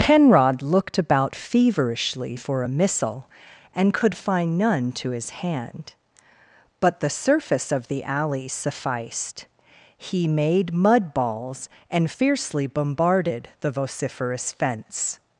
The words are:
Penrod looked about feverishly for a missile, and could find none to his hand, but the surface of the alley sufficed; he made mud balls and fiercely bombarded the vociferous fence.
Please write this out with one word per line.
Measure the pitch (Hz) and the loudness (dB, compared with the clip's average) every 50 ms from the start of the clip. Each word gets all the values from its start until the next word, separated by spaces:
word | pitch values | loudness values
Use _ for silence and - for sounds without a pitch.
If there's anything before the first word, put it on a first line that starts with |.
Penrod | - - 302 302 294 269 202 143 127 131 135 - 139 | 4 6 6 8 8 10 8 8 6 4 2 0 -2
looked | 143 170 190 - - - | 2 2 2 2 2 -2
about | - 165 - 151 135 135 - - | -2 2 2 2 2 2 0 -4
feverishly | - - - - 240 247 247 202 - 135 117 117 - - - - 131 123 131 | -12 -8 0 2 4 4 4 4 2 0 0 -2 -4 -6 -6 -6 -6 -8 -8
for | 123 120 - - 139 131 | -8 -10 -6 -4 -2 -2
a | 123 | -2
missile, | 120 131 147 185 196 - - - 113 107 135 - _ - - - - - - - _ _ | -2 0 0 0 0 0 -2 -4 -4 -4 -8 -14 _ -20 -20 -20 -20 -20 -20 -20 _ _
and | 180 190 202 190 | 2 2 2 2
could | - - 220 - | 2 0 0 0
find | - - 208 190 180 170 165 165 | 0 -4 -2 0 0 0 0 0
none | 175 208 226 202 135 123 123 | 0 2 2 2 0 -2 -4
to | 123 - - 131 | -4 -6 -6 -6
his | 123 120 117 - - - | -6 -6 -8 -10 -10 -6
hand, | - 175 165 131 117 123 - 147 151 - _ _ _ _ _ _ _ _ _ _ _ _ _ _ _ _ _ _ | -6 -4 -4 -4 -6 -8 -12 -16 -16 -18 _ _ _ _ _ _ _ _ _ _ _ _ _ _ _ _ _ _
but | - 175 175 _ | 2 2 2 _
the | - 147 | -4 -4
surface | - - - 262 285 320 - - 160 127 - - | -4 -2 2 2 2 2 2 0 -2 -2 0 -2
of | 151 131 120 | -4 -4 -2
the | _ 143 135 - | _ -6 -6 -4
alley | - 139 143 156 151 143 135 131 | -4 -4 -2 -2 -2 -4 -4 -6
sufficed; | 131 - - - 147 - - - 143 123 117 117 117 - - - - - - - _ _ _ _ _ _ _ _ _ _ | -8 -10 -6 -6 -6 -6 -4 -4 -4 -4 -4 -6 -8 -10 -10 -10 -10 -12 -18 -20 _ _ _ _ _ _ _ _ _ _
he | _ - - - 180 170 | _ -10 -4 -2 0 0
made | 160 156 151 147 156 170 190 196 170 | 2 2 2 2 2 2 2 0 0
mud | 170 175 185 208 233 240 196 156 - | 0 2 4 6 6 4 2 0 -2
balls | 139 127 117 107 110 123 131 135 - - - - - _ _ | 0 0 0 -2 -6 -8 -10 -12 -12 -16 -20 -20 -20 _ _
and | - 170 165 156 | 0 0 0 0
fiercely | - - 262 277 285 254 - - - 147 139 | 0 0 2 2 2 0 -2 -4 -2 -2 -2
bombarded | 131 _ 151 147 147 139 135 165 175 185 190 165 135 117 120 120 - _ _ | -2 _ -2 -2 -2 0 2 2 4 4 2 2 0 -4 -6 -10 -14 _ _
the | - 147 | -6 -4
vociferous | 123 139 139 123 - - 143 131 - - 131 123 123 123 - - | -2 -2 -4 -4 -4 -6 -6 -8 -4 -4 -4 -4 -4 -6 -6 -10
fence. | - _ 156 135 117 107 - _ - - - - - _ _ _ _ | -4 _ -2 -2 -2 -6 -10 _ -8 -6 -6 -6 -6 _ _ _ _